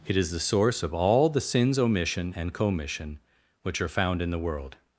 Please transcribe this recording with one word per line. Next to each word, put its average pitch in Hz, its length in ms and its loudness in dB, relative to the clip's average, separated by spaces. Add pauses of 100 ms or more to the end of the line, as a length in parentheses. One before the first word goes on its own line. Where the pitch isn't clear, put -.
It 98 120 0
is 87 140 2
the 85 80 -4
source 110 440 2
of 80 100 -4
all 107 360 4
the 147 120 0
sins 127 360 2
omission 92 560 0
and 85 200 -4
commission 78 680 -2 (420)
which - 200 -4
are 87 60 -2
found 90 340 0
in 87 80 -2
the 85 80 -2
world. 76 380 -6 (220)